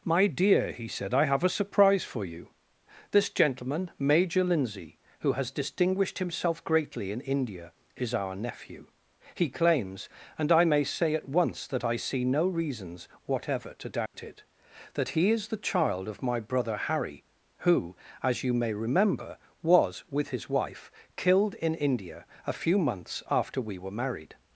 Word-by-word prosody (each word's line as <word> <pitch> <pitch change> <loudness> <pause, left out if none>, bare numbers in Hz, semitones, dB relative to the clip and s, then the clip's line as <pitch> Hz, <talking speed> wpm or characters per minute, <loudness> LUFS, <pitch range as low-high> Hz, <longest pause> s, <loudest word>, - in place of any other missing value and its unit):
"My 170 +4 +4
dear," 195 0 +3
he 115 -2 -8
said, 100 0 -5
"I 140 +4 +5
have 140 +3 +1
a 185 - +5
surprise 195 0 +4
for 105 -5 -5
you. 85 -1 -11 0.6
This 205 -1 +5
gentleman, 145 +5 0
Major 170 +6 +4
Lindsay, 125 - -1 0.2
who - - +1
has - - -3
distinguished 185 +2 0
himself 170 -2 -2
greatly 155 -11 0
in 115 +4 -5
India, 120 -12 -3 0.2
is 125 -2 -3
our 95 -5 -2
nephew. 115 +5 -9 0.5
He 175 -4 +1
claims, 130 - +1 0.3
and 155 +1 +1
I 170 +1 +7
may 150 -3 +4
say 155 +3 0
at 155 -3 -3
once 175 +5 +1
that 130 -2 -3
I 120 0 +1
see 125 +1 -2
no 145 +7 +2
reasons 125 - -4 0.2
whatever - - -3
to - - -9
doubt - - -5
it, - - -14 0.5
that - - -1
he 170 +5 +3
is 220 -2 +1
the 220 - -3
child 95 - 0
of 105 +1 -8
my 120 -2 0
brother 115 -1 -2
Harry - - -3 0.4
who, 95 - +2 0.3
as 125 -1 0
you 125 -2 +1
may 120 -2 0
remember, 125 - +1 0.2
was, 165 - +4
with 145 +1 -1
his 125 -4 -6
wife, - - -2 0.2
killed 190 +3 +3
in 160 -1 -1
India 130 - -2 0.2
a - - 0
few 180 +5 +2
months 120 - -2
after 130 - 0
we 105 -5 -6
were 95 +1 -8
married. 120 - -5
140 Hz, 170 wpm, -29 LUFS, 115-175 Hz, 0.6 s, I